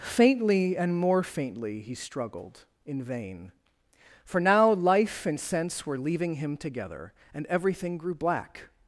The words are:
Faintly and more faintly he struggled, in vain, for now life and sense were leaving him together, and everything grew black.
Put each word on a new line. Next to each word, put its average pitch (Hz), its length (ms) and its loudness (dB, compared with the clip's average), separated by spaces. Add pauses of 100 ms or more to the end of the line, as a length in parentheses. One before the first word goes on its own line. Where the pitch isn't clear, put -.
Faintly 214 720 4
and 175 200 0
more 185 260 4
faintly 113 640 -6
he 113 120 -10
struggled, - 760 -10 (200)
in 135 160 -8
vain, 95 480 -10 (720)
for - 140 -2
now 214 340 6
life 190 540 2
and 151 140 -2
sense 170 440 -4
were 139 140 -4
leaving 165 360 -2
him 147 220 -4
together, 95 560 -8 (220)
and 147 120 -8
everything 175 500 -2
grew 170 180 -6
black. 156 540 -4 (180)